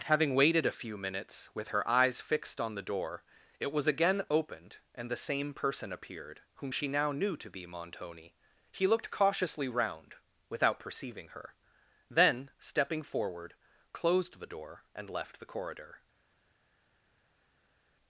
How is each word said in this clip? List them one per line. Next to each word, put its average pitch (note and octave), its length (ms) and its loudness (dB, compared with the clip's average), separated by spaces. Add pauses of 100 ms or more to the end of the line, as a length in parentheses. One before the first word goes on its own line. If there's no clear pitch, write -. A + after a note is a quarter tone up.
Having D3+ 280 4
waited D3 320 6
a A#2 60 4
few A2 260 -6
minutes, F#2+ 560 -6
with A2 140 -4
her - 200 0
eyes B2+ 340 4
fixed - 380 -2
on A2+ 140 -2
the G2+ 80 -4
door, F#2 420 -2 (360)
it C#3 140 -2
was D3+ 120 2
again E3+ 460 4
opened, G#2 460 0 (180)
and A#2+ 160 -6
the A#2 60 -2
same C#3+ 360 -4
person C3 380 -4
appeared, D#2+ 500 -10 (140)
whom C3+ 160 -6
she C3+ 160 -4
now D3 260 0
knew D#3+ 240 -2
to G#2+ 140 -12
be F2+ 160 -10
Montoni. E2+ 720 -10 (360)
He F#3+ 140 0
looked G#3+ 240 2
cautiously F3+ 580 2
round, G#2+ 460 -2 (360)
without A#2 300 2
perceiving G2 500 -10
her, - 260 -16 (520)
then, C#3 520 4
stepping D#3 420 0
forward, F2+ 520 -2 (380)
closed F3 460 2
the F2+ 80 -6
door, D#2 380 -10 (100)
and G2+ 160 -8
left F2 300 -6
the - 60 -14
corridor. D#2+ 560 -8 (2000)